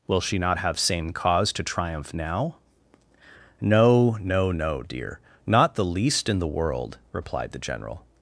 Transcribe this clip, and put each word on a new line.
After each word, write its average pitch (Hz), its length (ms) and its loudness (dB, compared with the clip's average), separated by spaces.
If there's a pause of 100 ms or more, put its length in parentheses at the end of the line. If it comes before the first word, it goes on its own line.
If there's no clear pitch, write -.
Will 95 140 2
she - 180 -2
not 90 180 2
have 85 220 -2
same 82 340 -2
cause 90 400 2
to - 100 -6
triumph 82 500 -6
now?"" 85 420 -4 (1040)
No, 117 640 6
no, 95 280 2
no, 78 320 -2
dear, 62 380 -10 (260)
not 123 300 4
the 104 80 0
least 95 460 0
in 98 100 0
the 85 80 -2
world," 73 500 -4 (140)
replied - 400 -6
the 65 60 -12
general. 57 480 -10 (160)